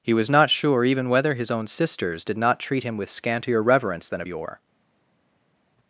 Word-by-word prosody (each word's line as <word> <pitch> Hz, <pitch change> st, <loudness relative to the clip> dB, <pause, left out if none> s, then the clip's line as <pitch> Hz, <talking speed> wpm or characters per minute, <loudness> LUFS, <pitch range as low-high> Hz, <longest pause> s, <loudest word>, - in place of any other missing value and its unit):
He 115 Hz, -, 0 dB
was 110 Hz, +1 st, +1 dB
not 150 Hz, 0 st, +6 dB
sure 135 Hz, -3 st, +2 dB
even 130 Hz, 0 st, 0 dB
whether 135 Hz, +4 st, +2 dB
his 120 Hz, -2 st, -5 dB
own 110 Hz, -2 st, -3 dB
sisters 100 Hz, -, -1 dB
did -, -, -5 dB
not 120 Hz, +2 st, +1 dB
treat 130 Hz, -2 st, -3 dB
him 115 Hz, -2 st, -6 dB
with 100 Hz, -, -7 dB
scantier 120 Hz, -1 st, -2 dB
reverence 125 Hz, +1 st, +1 dB
than -, -, -6 dB
of -, -, -9 dB
yore. -, -, -11 dB
120 Hz, 195 wpm, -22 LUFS, 115-135 Hz, -, not